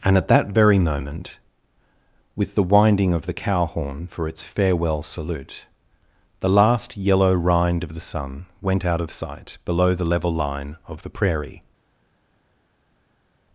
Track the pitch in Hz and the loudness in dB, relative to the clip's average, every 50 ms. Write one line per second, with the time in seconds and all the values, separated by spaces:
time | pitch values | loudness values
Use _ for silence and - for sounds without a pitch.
0 | - 98 95 95 92 - 117 139 120 - 98 110 107 107 101 98 90 80 73 71 | 2 4 2 2 4 4 2 2 2 2 2 4 4 6 4 4 2 0 -2 -4
1 | 67 71 73 76 69 - - _ _ _ _ _ _ _ _ _ _ _ _ _ | -6 -8 -10 -10 -12 -14 -18 _ _ _ _ _ _ _ _ _ _ _ _ _
2 | _ _ _ _ _ _ _ - 101 - - 110 95 90 101 101 107 110 104 95 | _ _ _ _ _ _ _ -4 -4 -2 0 0 2 4 4 6 6 6 4 4
3 | 98 92 87 82 - 92 85 - - 104 98 90 87 80 - 85 73 69 69 73 | 2 2 2 0 -2 -4 -8 -4 -4 -2 0 0 0 -2 -2 -6 -6 -6 -6 -8
4 | 85 87 - - 82 78 - - - - - - 98 95 92 85 85 80 78 76 | -10 -10 -6 -6 -6 -6 -6 -8 -14 -8 -2 0 0 2 2 0 0 -2 -2 -4
5 | 76 - - - 78 80 85 71 69 - - - - _ _ _ _ _ _ _ | -4 -6 -6 -6 -6 -6 -8 -8 -10 -14 -18 -18 -20 _ _ _ _ _ _ _
6 | _ _ _ _ _ _ _ _ - 95 95 101 104 113 120 117 - - - 104 | _ _ _ _ _ _ _ _ 0 2 4 4 4 4 2 0 -2 -8 -8 -2
7 | 95 98 95 95 95 92 95 90 85 87 87 85 87 87 87 82 85 80 80 82 | 2 2 4 4 4 4 4 2 2 2 2 2 2 2 0 -2 -4 -6 -6 -6
8 | - - - 78 69 67 67 71 87 _ _ _ - 95 95 90 85 87 85 82 | -6 -6 -4 -6 -6 -6 -10 -12 -14 _ _ _ -2 -2 0 0 0 0 0 -2
9 | 85 78 - - - 73 71 78 - - - - _ - 87 85 90 92 92 87 | -2 -6 -6 -8 -8 -8 -10 -14 -14 -16 -18 -12 _ -2 0 2 2 2 2 0
10 | 87 85 87 85 87 87 82 80 76 71 69 71 69 71 78 - _ - 80 78 | 0 0 0 0 0 -2 -2 0 -2 -2 -4 -6 -8 -10 -12 -14 _ -14 -14 -12
11 | - - - - 107 92 82 78 76 67 - - _ _ _ _ _ _ _ _ | -12 -14 -4 -2 0 0 0 -2 -4 -8 -12 -18 _ _ _ _ _ _ _ _
12 | _ _ _ _ _ _ _ _ _ _ _ _ _ _ _ _ _ _ _ _ | _ _ _ _ _ _ _ _ _ _ _ _ _ _ _ _ _ _ _ _
13 | _ _ _ _ _ _ _ _ _ _ | _ _ _ _ _ _ _ _ _ _